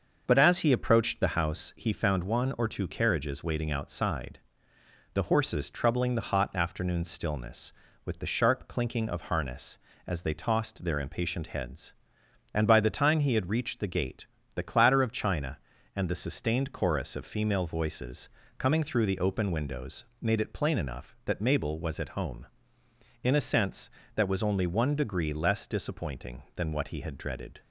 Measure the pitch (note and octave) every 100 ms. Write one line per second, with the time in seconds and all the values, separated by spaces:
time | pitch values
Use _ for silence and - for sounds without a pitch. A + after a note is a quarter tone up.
0 | _ _ - B2+ D#3 F3 D#3 A#2+ - A#2
1 | A#2 - F2 - D#2 D#2 - - A#2 G2+
2 | G2+ F#2+ F2+ A#2+ C3 - A#2 - F2+ -
3 | A2+ E2 C#2+ C#2+ E2 D#2 D#2 C#2+ - -
4 | G#2+ D2 B1+ - _ _ _ _ - -
5 | _ G2 F2 D#3 - D#2 - - A#2+ B2
6 | B2+ A#2+ - G2 G2+ F#2 E2+ - F2+ F2
7 | E2+ - E2 D2 A#1 - - - - _
8 | - - - - A#2+ B2+ - - A#2+ A#2+
9 | A2 E2+ - E2 C#2 B1+ - - _ -
10 | - F2 D#2+ D#2 - A2+ A2 - F2 D2
11 | C#2 - F2 - D#2 D2 B1 C#2 - _
12 | _ _ _ _ _ G#2+ G#2+ A2 G#2 -
13 | C#3+ D#3+ C#3+ A2+ F2+ A2+ A#2+ - F#2+ E2+
14 | C2+ - - _ _ - - A#2 A#2+ C3+
15 | B2+ - G#2 E2+ C2+ C2+ _ _ _ G2
16 | F2+ F2 - - A2+ A#2+ C3+ - F#2 D2
17 | - C#2+ - G#2+ G#2+ G2+ E2+ E2 D#2+ -
18 | B1 B1 - - - _ C3+ D#3+ D#3 A#2+
19 | G#2+ F#2 F#2 G#2 G2+ E2 C#2+ B1+ C2 -
20 | - _ A2 A2 G#2+ - D3+ C#3 C2+ A#1+
21 | - - - F#2+ A2+ C#3 D2+ D#2+ E2 D#2
22 | D2+ - E2+ A#1 - _ _ _ _ _
23 | - _ B2+ C#3+ - A#2+ G2 - - -
24 | - - F#2+ F#2+ G#2+ G2 F2+ F#2 C3 D3
25 | A#2+ F#2 D#2 D2+ E2+ G2+ - G2+ - -
26 | D#2+ C2+ B1+ B1 - - E2 D2+ D2 D2+
27 | D2 C#2 D2+ B1+ A1+ - _